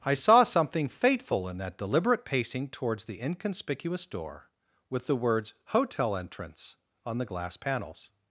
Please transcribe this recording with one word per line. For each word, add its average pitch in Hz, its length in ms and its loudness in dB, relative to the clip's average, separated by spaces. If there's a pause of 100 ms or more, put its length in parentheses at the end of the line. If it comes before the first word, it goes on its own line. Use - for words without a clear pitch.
I 139 120 2
saw 226 260 8
something 160 460 2
fateful 123 600 0
in 90 100 -6
that 95 200 -6
deliberate 165 480 2
pacing 131 440 -2
towards 113 360 -4
the 98 160 -10
inconspicuous 175 880 -6
door 76 420 -10 (400)
with 127 160 -4
the 147 100 2
words 113 380 0 (120)
Hotel 135 500 0
Entrance 87 600 -10 (300)
on 120 140 -4
the 123 60 -4
glass 87 300 -6
panels. 123 560 -8 (200)